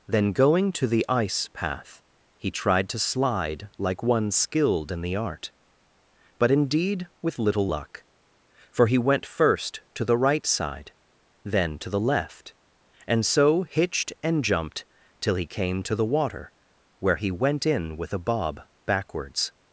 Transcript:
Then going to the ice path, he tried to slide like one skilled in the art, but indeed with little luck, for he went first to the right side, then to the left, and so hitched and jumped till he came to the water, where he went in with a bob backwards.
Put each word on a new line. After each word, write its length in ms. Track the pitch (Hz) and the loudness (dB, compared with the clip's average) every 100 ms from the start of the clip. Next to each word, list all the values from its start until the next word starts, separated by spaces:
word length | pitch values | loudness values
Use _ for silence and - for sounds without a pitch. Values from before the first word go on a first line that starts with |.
| - | 0
Then 240 | 110 101 | 2 2
going 400 | 95 135 175 196 | 4 4 4 2
to 140 | - 117 | 0 0
the 180 | 113 - | 0 2
ice 420 | 127 101 - - | 0 0 -4 -6
path, 480 | - 82 69 - - _ _ _ _ | -4 -4 -4 -10 -20 _ _ _ _
he 140 | 98 | -6
tried 380 | - 104 92 98 | -2 2 2 2
to 100 | 113 | -4
slide 680 | - 127 131 104 78 78 104 - | -4 0 0 0 -2 -6 -10 -4
like 260 | 95 95 | -2 0
one 280 | 120 117 107 | 2 2 2
skilled 600 | - - 156 139 87 78 | 0 0 2 2 2 -2
in 100 | 87 | -4
the 140 | 87 | -4
art, 360 | 95 110 80 - _ _ _ _ _ _ _ _ _ | -4 -4 -8 -14 _ _ _ _ _ _ _ _ _
but 120 | 120 | 4
indeed 560 | 139 139 151 185 196 180 _ | 4 2 0 0 -4 -8 _
with 180 | 165 - | -6 0
little 300 | 107 101 98 | 0 2 0
luck, 380 | 76 69 - _ _ _ _ _ _ _ | -2 -6 -18 _ _ _ _ _ _ _
for 160 | - 113 | 2 4
he 120 | 123 | 4
went 280 | 120 139 - | 2 0 -2
first 540 | - 151 92 - - _ | 2 2 2 -4 -12 _
to 100 | - | -6
the 120 | 113 120 | 0 2
right 300 | 135 151 - | 2 2 -2
side, 460 | - 76 71 71 _ _ _ _ _ | -2 -4 -8 -16 _ _ _ _ _
then 340 | 104 98 85 76 | 0 0 0 -4
to 100 | 92 | -4
the 100 | 101 | -2
left, 540 | 113 135 78 - - _ _ _ _ _ - | 0 0 -2 -12 -20 _ _ _ _ _ 0
and 200 | 113 110 | 0 2
so 360 | - 143 165 | 4 4 4
hitched 500 | 170 151 175 - - - | 0 0 0 -2 -6 -6
and 220 | 160 165 | -2 0
jumped 400 | 107 90 78 - - _ _ _ | 2 0 -2 -10 -16 _ _ _
till 140 | 113 | -2
he 120 | 92 85 | -2 -2
came 360 | - 90 92 | -4 -2 -2
to 140 | - 107 | -2 -2
the 80 | |
water, 480 | 110 147 135 - - _ _ _ _ _ | 0 0 -2 -6 -14 _ _ _ _ _
where 160 | 95 80 | 0 2
he 140 | 101 | 0
went 360 | 90 131 147 156 | 0 0 0 0
in 300 | 131 82 78 | 0 -2 -6
with 160 | 82 | -6
a 60 | 95 | -4
bob 420 | 87 117 80 71 - _ - | -2 -2 -2 -6 -16 _ -4
backwards. 680 | 98 - 78 69 - - _ _ | -4 -2 -8 -8 -6 -8 _ _